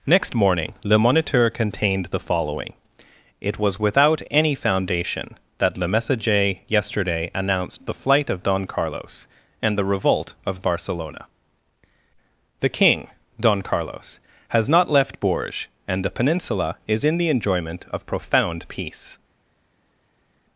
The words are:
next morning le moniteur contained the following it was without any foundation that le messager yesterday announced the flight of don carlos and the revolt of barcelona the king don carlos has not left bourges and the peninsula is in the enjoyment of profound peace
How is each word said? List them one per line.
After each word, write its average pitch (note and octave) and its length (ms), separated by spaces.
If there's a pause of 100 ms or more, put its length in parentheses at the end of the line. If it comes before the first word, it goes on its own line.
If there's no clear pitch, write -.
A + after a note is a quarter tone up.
next F3 260
morning F#2+ 480
le G#2 160
moniteur B2 520
contained G2 600
the F#2 100
following D2+ 540 (680)
it G2+ 180
was G#2 220
without C#3+ 500
any D3+ 240
foundation F#2+ 800 (200)
that F#2 220
le F2+ 100
messager G#2 680 (120)
yesterday F2+ 680
announced F#2+ 520
the - 80
flight C#3 340
of F#2 140
don G2 240
carlos - 600 (360)
and G#2+ 160
the G2 80
revolt G2 480 (100)
of F#2 160
barcelona E2+ 640 (1300)
the C3+ 80
king C3 400 (320)
don G#2 220
carlos - 580 (300)
has A2+ 180
not E3+ 220
left C#3 280
bourges D2+ 500 (200)
and F#2+ 160
the F#2+ 60
peninsula A#2+ 680 (100)
is A2 160
in D3+ 140
the E3+ 140
enjoyment F2+ 600
of - 160
profound F#2+ 640
peace - 500 (1400)